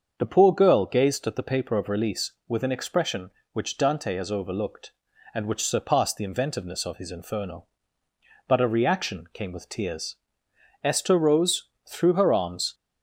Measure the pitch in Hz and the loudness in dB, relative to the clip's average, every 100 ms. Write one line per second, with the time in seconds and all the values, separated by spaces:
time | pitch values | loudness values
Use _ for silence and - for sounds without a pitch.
0 | _ _ 117 - 196 156 196 123 95 123 | _ _ 2 6 6 8 6 6 4 2
1 | 135 135 - 117 - 131 - 107 101 104 | 2 0 -4 -6 -2 -4 0 -2 0 -2
2 | 110 90 - _ _ 113 131 127 - 180 | -2 -2 -8 _ _ -2 -2 -4 -2 -2
3 | 160 101 92 _ _ 110 104 - 139 151 | -2 -6 -10 _ _ -6 -6 0 0 0
4 | 110 92 92 104 90 95 104 - - _ | -4 -4 -2 -4 -2 -4 -4 -8 -20 _
5 | _ _ - 117 104 107 - 110 - 139 | _ _ -10 -6 -4 -4 -2 -2 0 0
6 | 117 - 101 95 143 117 90 85 90 85 | 0 -4 -6 -4 -4 -6 -8 -8 -8 -8
7 | 92 87 - 107 95 85 _ _ _ _ | -10 -12 -6 -6 -6 -10 _ _ _ _
8 | _ _ _ - - 123 123 113 127 185 | _ _ _ -20 0 2 2 2 2 0
9 | - 92 85 - 98 90 - - 95 80 | -2 -8 -12 -10 -8 -8 -10 -6 -4 -6
10 | - - _ _ _ _ _ _ 143 - | -10 -12 _ _ _ _ _ _ -2 -2
11 | - 185 156 151 185 - - _ - - | 2 4 6 4 2 -2 -8 _ -18 2
12 | 170 175 190 107 87 90 - - _ _ | 2 4 4 2 0 -6 -8 -8 _ _